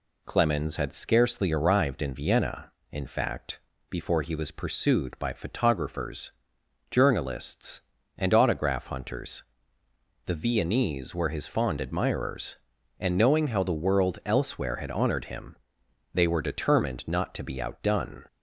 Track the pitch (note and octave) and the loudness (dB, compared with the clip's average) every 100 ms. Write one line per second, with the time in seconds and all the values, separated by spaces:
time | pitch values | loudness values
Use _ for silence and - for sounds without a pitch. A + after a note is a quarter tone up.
0 | _ _ - G2 D#2+ D2 D#2 - C#2+ - | _ _ -2 2 4 2 0 -2 0 0
1 | - A2+ B2 - F2+ D#2 D#2+ G2+ D2+ C2+ | 2 4 4 0 0 2 4 4 2 -2
2 | C#2+ C2+ D2+ A#2 C#2+ - - _ _ D2 | -4 -2 2 2 2 -4 -14 _ _ -8
3 | C2+ - A#1 A#1 - - _ _ _ F2 | -6 -4 -4 -6 -10 -14 _ _ _ -6
4 | - E2 D#2+ D#2 D#2 - F2 - D3 A2+ | 0 0 0 -2 -4 -4 -4 0 2 2
5 | C2 - C#2 - - - A#2 G2+ D2+ - | 0 -4 -6 -6 -10 0 0 2 -4 -4
6 | A#1 A1+ - _ _ _ _ _ _ B2 | -6 -6 -8 _ _ _ _ _ _ 4
7 | C3+ G2+ C2 A#1+ - - - - _ _ | 4 4 -2 -4 -4 -4 -8 -10 _ _
8 | _ - F#2+ G#2+ B2+ E2 D2 B1+ - C2 | _ -2 4 6 6 2 0 -2 -4 -8
9 | B1+ B1 G#1+ - _ _ _ _ _ _ | -6 -8 -6 -8 _ _ _ _ _ _
10 | _ _ - D#2+ A#2+ A#2 E2+ A#2+ G2+ C2+ | _ _ -6 -2 2 2 2 2 0 -2
11 | C2+ F2 E2 D#2 - A2 A2+ C#2+ C#2 E2 | -6 -2 -2 -2 -2 0 0 -2 -4 -2
12 | B2+ D#2+ G#1+ G1+ - - _ _ _ _ | 0 -2 -4 -6 -10 -10 _ _ _ _
13 | F#2+ F2+ A#2 D#3 D3 A2 F#2 D#2 F2 G2 | -2 4 4 4 2 0 0 0 2 2
14 | F#2 - G2+ A#2 C#3 - C2 A#1+ E2 - | 2 0 0 0 0 -4 -4 -4 -4 -2
15 | A#2+ D2 - A1+ G#1 - _ _ _ _ | 0 -2 -4 -10 -10 -18 _ _ _ _
16 | _ F2+ E2+ E2 D2 - - C#3+ C#2 B1+ | _ 2 2 2 0 -2 4 4 2 -4
17 | - E2+ F2+ - - C2+ A1+ - G#2 G#2 | -2 -2 -2 -6 -6 -4 -6 -2 0 0
18 | B1+ - - _ | -2 -10 -18 _